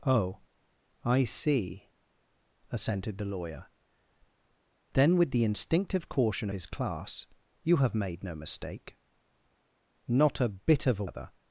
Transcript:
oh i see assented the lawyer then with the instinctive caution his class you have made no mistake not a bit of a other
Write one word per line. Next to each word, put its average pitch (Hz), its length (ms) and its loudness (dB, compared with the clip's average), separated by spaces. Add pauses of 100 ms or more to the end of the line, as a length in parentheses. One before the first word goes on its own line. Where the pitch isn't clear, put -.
oh 104 360 2 (640)
i 127 200 2
see 104 640 0 (800)
assented 104 460 -2
the 101 80 -6
lawyer 90 420 -6 (1300)
then 151 240 4
with 170 140 2
the 117 120 2
instinctive 165 680 0
caution 110 420 0
his 92 160 -6
class - 600 -6 (360)
you 165 140 4
have 123 180 2
made 98 280 -2
no 87 120 -6
mistake 78 600 -8 (1120)
not 139 340 2
a 120 80 2
bit 120 380 2
of 107 120 2
a 101 60 -4
other - 260 -10 (200)